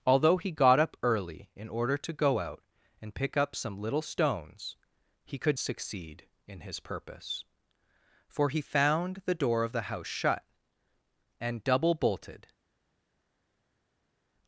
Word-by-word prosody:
Although 145 +7 +6
he 185 +1 -4
got 130 -4 +7
up 155 - +2
early 100 -9 -1
in 110 +2 -11
order 120 +5 0
to 165 +3 -7
go 140 -6 +3
out - - -7 0.4
and 110 -1 -11
pick 135 +5 -3
up 140 0 +2
some 100 -4 -5
little 115 +8 -1
stones, 140 - -2 0.5
he 140 - -7
could 145 0 +1
succeed 85 -11 -6 0.2
in - - -13
his - - -7
purpose, - - -8 0.8
for 145 -1 +1
he 155 +3 -1
found 160 +7 +2
the 180 - +1
door 120 -7 +1
of 115 - -3
the - - -1
house - - -6
shut - - 0 1.0
and 120 -3 -4
double 140 +6 +4
bolted. - - -2
135 Hz, 140 wpm, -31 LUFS, 115-155 Hz, 1.0 s, got